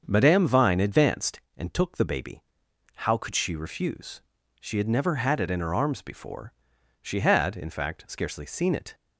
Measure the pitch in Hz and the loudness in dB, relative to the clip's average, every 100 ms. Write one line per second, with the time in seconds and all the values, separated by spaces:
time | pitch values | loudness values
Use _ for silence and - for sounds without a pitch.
0 | - 104 135 190 165 131 113 90 104 151 | 2 4 6 6 6 4 4 4 4 4
1 | 143 67 - - _ - 87 - 180 - | 4 2 -6 -8 _ -10 -4 -2 -2 0
2 | 82 69 - - _ _ _ _ _ - | -2 -2 -6 -14 _ _ _ _ _ -6
3 | - 113 - - - 80 78 - 175 - | -2 -2 -2 -4 -4 -6 -8 -6 -6 -6
4 | - - _ _ _ _ - 107 104 120 | -14 -18 _ _ _ _ -6 -2 0 0
5 | 170 143 123 143 87 90 82 90 147 139 | 0 0 0 0 0 -2 0 0 0 -4
6 | - - - - - _ _ _ _ _ | -8 -14 -12 -12 -12 _ _ _ _ _
7 | - 98 135 196 76 104 82 - 73 82 | -6 0 2 2 0 -4 -8 -6 -6 -6
8 | - - 82 - 73 - 180 165 - - | -16 -6 -6 -6 -12 -4 -2 -2 -6 -20
9 | _ | _